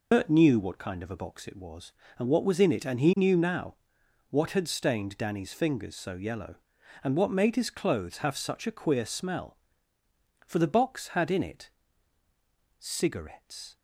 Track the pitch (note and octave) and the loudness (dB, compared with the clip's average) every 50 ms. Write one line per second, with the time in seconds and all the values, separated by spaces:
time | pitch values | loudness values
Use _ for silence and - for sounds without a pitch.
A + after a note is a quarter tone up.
0 | _ _ A3+ A#3+ - - D3+ D#3+ E3 D3+ B2 A2 F#2 F#2+ F2+ _ - G#2+ F#2+ F2 | _ _ 2 2 4 4 8 8 10 8 8 6 2 -2 -8 _ -8 -8 -8 -8
1 | F2+ F2 F#2+ F2 F#2+ - _ - - - - G2 F#2 E2+ D#2+ E2+ - - _ _ | -8 -10 -8 -10 -10 -10 _ -14 -16 -16 -14 -14 -14 -14 -14 -16 -18 -20 _ _
2 | _ - - - B2 A#2+ C#3+ E3+ - G3 F#3 D#3 G3+ F3 A#2+ G2 - C3 B2+ A#2+ | _ -20 -10 -6 0 2 2 2 2 2 4 4 4 4 4 0 -2 -4 -2 4
3 | C3+ E3 F#3+ G3 F#3+ F#3+ F#3 E3+ E3+ F3 F3+ C3+ - - - _ _ _ _ _ | 4 4 6 6 4 4 4 4 2 0 -2 -6 -8 -10 -14 _ _ _ _ _
4 | _ _ _ _ _ _ - C#3 D#3+ D#3+ - G3 F3 - - - - D#3 A#2+ G#2+ | _ _ _ _ _ _ 0 0 0 0 -2 -4 -2 -2 -8 -2 -2 -2 -2 -2
5 | G2 G2 - - A#2 G#2 G#2 G2+ F#2 - - - E3+ D#3+ C#3+ G#2+ F#2+ F2 - - | -4 -6 -6 -6 -4 -4 -4 -6 -8 -10 -6 -2 -2 -2 -2 -4 -6 -12 -14 -12
6 | - G2+ F#2 F2+ G2 G#2+ A#2 A2 E2+ E2 E2 _ _ _ _ _ _ - - - | -10 -10 -10 -6 -6 -6 -6 -6 -10 -12 -16 _ _ _ _ _ _ -20 -20 -6
7 | - C#3 C3 D#3+ G3+ - G3+ F#3 G3+ A#3 A3 C4 A#3 - _ - - G3 C#3+ G#2+ | -4 -2 0 2 0 0 2 2 2 2 2 0 -4 -4 _ -4 -2 0 0 0
8 | F2+ F2 - - - C#3+ - - - - B2 - - A3+ A3 - - E3+ C#3+ B2 | -2 -8 -8 -4 -4 -4 -4 -4 -8 -8 -8 -6 -8 -10 -10 -4 0 0 0 0
9 | A2+ - - - - F#3 F3+ B2+ D2+ - _ _ _ _ _ _ _ _ _ _ | 0 -4 -8 -8 -6 -6 -6 -6 -8 -12 _ _ _ _ _ _ _ _ _ _
10 | _ _ _ _ _ _ _ _ _ _ - F3 E3 D3 - A3+ B3+ B3 - - | _ _ _ _ _ _ _ _ _ _ 0 0 0 4 4 2 2 2 -4 -14
11 | - - - F3+ E3 - F#3 F#3 A2+ D#2 - _ - - _ _ _ _ _ _ | -14 -6 -2 -2 0 0 0 -2 -2 -6 -8 _ -20 -20 _ _ _ _ _ _
12 | _ _ _ _ _ _ _ _ _ _ _ _ _ _ _ _ - - - - | _ _ _ _ _ _ _ _ _ _ _ _ _ _ _ _ -12 -10 -4 -2
13 | - E3+ - F2 D#2 D2+ - - _ _ - - - - - _ | -2 -2 -2 -4 -12 -12 -18 -20 _ _ -18 -18 -18 -20 -20 _